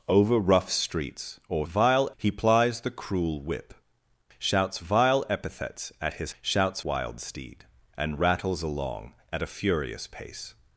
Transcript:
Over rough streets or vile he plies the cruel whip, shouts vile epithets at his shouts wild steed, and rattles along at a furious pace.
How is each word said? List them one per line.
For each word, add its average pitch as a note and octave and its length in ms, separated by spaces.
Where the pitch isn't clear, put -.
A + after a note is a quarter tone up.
Over G#2 320
rough F#2 320
streets - 760
or D#2+ 200
vile A#2 540
he G#2 140
plies A2+ 520
the B2+ 80
cruel E2 520
whip, D2+ 320
shouts F#2+ 400
vile A#2+ 500
epithets - 720
at D#2 140
his - 260
shouts F#2+ 440
wild B1 360
steed, - 440
and D2 220
rattles F2 440
along C2 520
at E2 120
a - 100
furious D2+ 540
pace. - 480